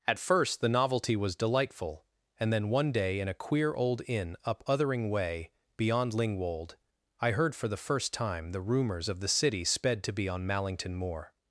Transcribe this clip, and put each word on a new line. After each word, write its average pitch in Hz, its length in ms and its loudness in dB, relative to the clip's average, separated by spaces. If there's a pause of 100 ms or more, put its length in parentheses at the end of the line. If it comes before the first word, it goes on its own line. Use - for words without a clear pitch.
At 113 120 2
first - 420 2
the 120 80 4
novelty 123 460 4
was 101 200 0
delightful, 113 680 -2 (340)
and 110 120 2
then 107 180 0
one 143 220 2
day 98 280 0
in 98 80 -2
a 95 60 -2
queer 151 400 0
old 123 340 0
inn 92 280 -2 (100)
up 113 220 -4
Uthering 135 420 2
way, 85 420 -2 (260)
beyond 113 360 2
Lingwold, 92 640 -2 (440)
I 120 120 2
heard 147 240 0
for - 120 -4
the 104 100 -2
first - 360 -2
time 87 380 -4
the 92 100 -4
rumours 104 460 0
of 92 120 -4
the 98 80 -4
city 107 360 0
sped 113 400 0
to - 100 -4
be 101 140 0
on 92 200 -2
Mallington 95 480 -2
Moor. 90 380 -6 (160)